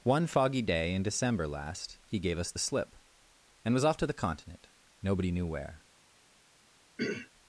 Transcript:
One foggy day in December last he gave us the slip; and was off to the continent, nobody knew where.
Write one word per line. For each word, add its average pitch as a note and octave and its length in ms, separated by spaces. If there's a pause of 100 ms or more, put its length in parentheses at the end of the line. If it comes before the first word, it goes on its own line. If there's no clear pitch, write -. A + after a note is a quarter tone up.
One D3 220
foggy C3+ 380
day F2 320
in F#2+ 80
December G#2 440
last C#2+ 600
he A2 100
gave E2+ 220
us F2+ 120
the - 80
slip; - 380 (720)
and A#2 100
was B2+ 80
off D#3 140
to - 100
the - 60
continent, - 560 (340)
nobody F#2 260
knew F2 160
where. D#2 360 (1700)